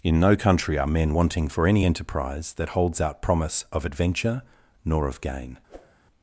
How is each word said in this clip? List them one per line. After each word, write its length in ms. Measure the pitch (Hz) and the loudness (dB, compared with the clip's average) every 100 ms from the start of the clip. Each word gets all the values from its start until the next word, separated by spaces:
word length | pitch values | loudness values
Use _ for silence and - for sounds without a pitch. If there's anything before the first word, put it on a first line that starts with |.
In 160 | 87 80 | 4 4
no 160 | 92 | 6
country 440 | 104 104 87 - 73 | 4 4 2 2 -2
are 80 | 71 | 0
men 260 | 80 78 | 0 2
wanting 380 | 78 85 87 76 | 2 2 0 -4
for 180 | - 85 | 0 2
any 180 | 104 | 4
enterprise 680 | 92 78 80 80 65 71 80 | 2 0 -4 -6 -6 -8 -10
that 180 | - 82 | -8 -4
holds 300 | 92 87 82 | 0 -2 0
out 240 | 78 - | -4 -2
promise 420 | - 85 78 - - | -2 0 0 -6 -6
of 140 | - | -6
adventure 580 | 82 - 90 87 117 123 - _ _ _ | -6 -2 -2 0 -4 -4 -10 _ _ _
nor 240 | 82 78 71 | -2 0 0
of 140 | 64 | -4
gain. 360 | 76 67 64 64 _ - _ _ _ _ | -8 -8 -12 -16 _ -20 _ _ _ _